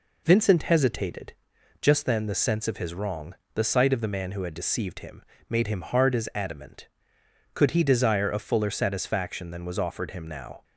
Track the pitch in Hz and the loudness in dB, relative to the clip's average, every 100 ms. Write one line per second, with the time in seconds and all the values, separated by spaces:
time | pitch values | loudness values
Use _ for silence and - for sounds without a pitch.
0 | _ _ - 202 202 175 - 165 131 - | _ _ 4 6 8 4 4 4 4 0
1 | 92 - - - _ _ _ _ - 151 | -6 -6 -14 -18 _ _ _ _ 2 4
2 | - 113 107 98 - 107 - - 85 87 | 2 -2 0 -2 0 0 -2 -4 -6 -4
3 | 101 82 78 - _ - 110 127 135 127 | -4 -4 -8 -14 _ -2 0 2 2 2
4 | 110 98 92 98 90 78 - - 92 - | 0 -2 -4 -4 -4 -4 -4 -2 -4 -6
5 | 80 - - _ _ 117 107 101 87 123 | -12 -14 -20 _ _ -2 0 -4 0 2
6 | 131 120 107 104 95 73 69 - - _ | 2 2 -2 -6 -6 -8 -12 -18 -20 _
7 | _ _ _ _ _ - 139 170 143 123 | _ _ _ _ _ 2 2 4 4 4
8 | 120 101 101 107 - 113 104 - 107 95 | 4 2 0 -2 0 0 0 0 -2 -2
9 | - 98 90 - 87 87 87 92 87 - | -2 -2 -2 -8 -8 -6 -4 -2 -2 -4
10 | 90 92 80 73 58 - _ | -8 -6 -8 -10 -10 -14 _